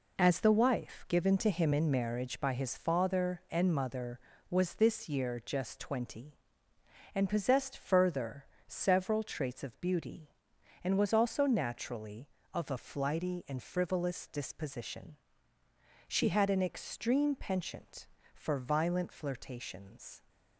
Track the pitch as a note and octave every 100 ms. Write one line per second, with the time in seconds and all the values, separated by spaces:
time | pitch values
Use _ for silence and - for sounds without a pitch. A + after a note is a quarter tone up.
0 | _ - F3+ - A3 G#3+ B3+ F3 - -
1 | - F3 F3+ F#3+ A3 F3 D#3 C#3+ D#3+ C3
2 | A#2 A#2+ B2+ - C#3 B2+ C3 - - E3+
3 | F#3 F#3 F3+ F3+ _ E3 F#3 D3+ B2+ B2+
4 | B2 A#2+ - - _ F3+ F3+ - A3+ -
5 | - C#3 B2+ A#2+ - C#3 C3 - - C3
6 | A#2+ - D3 - _ _ _ _ _ -
7 | - G3 G3 G#3 G3 C4+ - - - F#3
8 | F#3 C#3+ A#2 C#3+ - - - - - F#3
9 | F#3 G#3+ G#3+ - C3 - C3 - F3+ F3+
10 | C3+ E3+ D#3 _ _ _ _ - F3+ G3
11 | G3+ A3 A#3+ - C#4+ G#3+ B2 A#2+ - A#2+
12 | G#2+ G#2 C#3 _ _ F3 D3+ C3 - C#3+
13 | C#3 E3 F3+ F3+ - C3 - F3+ F3+ F3+
14 | F3+ - - D3 - - D3+ - - -
15 | - D3+ _ _ _ _ _ _ _ -
16 | _ - A3+ F#3+ G3+ F#3+ F#3 - - -
17 | A3+ C4+ D4 C#4 - F#3+ - - - -
18 | - - _ - - C#3+ B2 D3+ E3+ F3+
19 | G3 - D3 C3 - B2 - F#2+ G2 A#2
20 | - - _ _ _